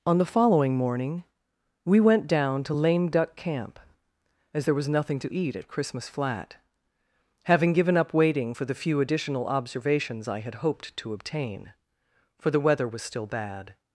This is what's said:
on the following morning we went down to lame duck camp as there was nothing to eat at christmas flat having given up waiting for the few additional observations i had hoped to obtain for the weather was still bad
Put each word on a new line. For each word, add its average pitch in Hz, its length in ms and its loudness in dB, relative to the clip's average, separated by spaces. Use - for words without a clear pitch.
on 175 140 2
the 180 80 4
following 165 500 4
morning 127 500 -2
we 196 140 6
went 220 260 4
down 139 380 0
to 156 100 -4
lame 165 380 2
duck 165 260 0
camp 139 420 -6
as 151 120 -4
there 156 100 2
was 139 140 -2
nothing 147 300 0
to 131 160 -6
eat 170 220 -2
at 92 100 -10
christmas - 420 -8
flat 127 500 -6
having 170 280 4
given 175 260 4
up 160 160 0
waiting 143 400 2
for 127 140 -6
the 127 100 -4
few 151 240 0
additional 135 480 -2
observations 127 800 -2
i 107 140 -4
had 110 140 -10
hoped - 420 -4
to 110 160 -8
obtain 104 580 -8
for 156 140 0
the 147 80 2
weather 139 300 2
was 110 140 -10
still 110 220 -8
bad 101 500 -10